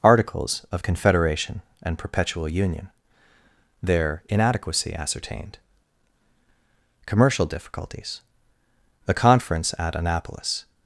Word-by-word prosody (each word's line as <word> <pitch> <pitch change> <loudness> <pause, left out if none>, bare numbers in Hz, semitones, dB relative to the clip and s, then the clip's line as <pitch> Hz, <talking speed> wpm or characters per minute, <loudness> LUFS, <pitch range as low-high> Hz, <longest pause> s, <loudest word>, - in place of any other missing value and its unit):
"Articles 110 +1 +5
of 90 - -5
Confederation 85 -3 +2 0.2
and 80 - -4
Perpetual 80 -2 -3
Union." 95 +1 -2 0.9
Their 85 -2 +1
Inadequacy 110 +2 +1
ascertained. - - -6 1.5
Commercial 125 +5 +4
Difficulties. - - -10 0.9
The - - +2
Conference 120 -10 +5
at 80 -1 -3
Annapolis. 85 0 -3
90 Hz, 85 wpm, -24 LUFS, 80-110 Hz, 1.5 s, Articles